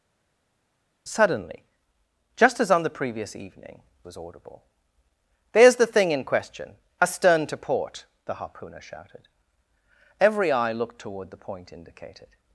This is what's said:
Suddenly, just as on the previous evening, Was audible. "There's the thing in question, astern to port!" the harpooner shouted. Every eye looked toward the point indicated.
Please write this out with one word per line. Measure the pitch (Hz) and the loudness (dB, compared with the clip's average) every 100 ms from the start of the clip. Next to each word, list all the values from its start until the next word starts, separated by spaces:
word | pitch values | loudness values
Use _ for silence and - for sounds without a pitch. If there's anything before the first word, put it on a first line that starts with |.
| _ _ _ _ _ _ _ _ _ _ - | _ _ _ _ _ _ _ _ _ _ -12
Suddenly, | - 208 123 87 - _ _ _ _ _ _ _ | 0 2 2 -8 -18 _ _ _ _ _ _ _
just | - 247 254 | 2 2 4
as | 202 | 0
on | 175 | 2
the | 160 | 0
previous | - 135 110 104 | -6 -8 -6 -10
evening, | - 95 - - - _ _ | -12 -16 -18 -20 -20 _ _
Was | 87 87 | -20 -16
audible. | 85 - - - _ _ _ _ _ _ _ _ _ | -16 -18 -20 -20 _ _ _ _ _ _ _ _ _
"There's | 208 247 240 | 8 8 8
the | 226 | 2
thing | 214 185 | 2 2
in | 143 | -2
question, | 120 117 - - 71 101 _ _ | -2 -4 -4 -16 -16 -18 _ _
astern | 180 - 185 160 147 | -2 2 4 4 0
to | 143 | -8
port!" | - 123 73 - - _ - | -4 -4 -4 -12 -20 _ -12
the | 98 | -10
harpooner | 95 - 87 82 | -12 -14 -18 -18
shouted. | - 78 78 - _ _ _ _ _ _ _ _ _ _ | -18 -20 -20 -20 _ _ _ _ _ _ _ _ _ _
Every | 202 214 180 | 2 2 0
eye | 131 117 | 0 0
looked | 113 117 - | -4 -6 -8
toward | 113 98 95 | -14 -12 -14
the | 98 | -16
point | - 95 90 | -16 -16 -16
indicated. | 82 80 - - - - _ _ | -20 -20 -20 -20 -20 -20 _ _